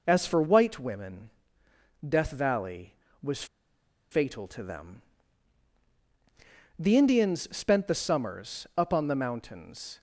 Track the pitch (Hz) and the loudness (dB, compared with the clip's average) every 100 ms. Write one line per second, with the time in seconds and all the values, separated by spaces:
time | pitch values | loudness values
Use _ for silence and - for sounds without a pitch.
0 | - 175 - 170 156 214 226 180 127 101 | 4 2 4 2 6 6 4 -2 -8 -6
1 | 95 92 110 _ _ _ _ _ _ _ | -10 -12 -18 _ _ _ _ _ _ _
2 | 147 156 156 135 139 120 92 90 92 _ | 0 0 0 -2 0 0 -4 -10 -14 _
3 | _ _ 139 139 - _ _ _ _ _ | _ _ -6 -6 -8 _ _ _ _ _
4 | _ 165 135 120 98 - 92 80 85 95 | _ -2 -2 -6 -12 -12 -10 -12 -14 -20
5 | _ _ _ _ _ _ _ _ _ _ | _ _ _ _ _ _ _ _ _ _
6 | _ _ _ _ - - _ - 170 240 | _ _ _ _ -20 -20 _ -2 4 6
7 | 277 240 202 165 - - - 202 190 165 | 6 6 4 0 -6 -6 2 2 2 -4
8 | - 151 110 92 104 - - - 175 170 | 0 -2 -2 -8 -14 -16 -4 -2 0 0
9 | 147 139 127 120 - 90 80 - - - | 0 -2 -2 -4 -10 -16 -16 -16 -18 -16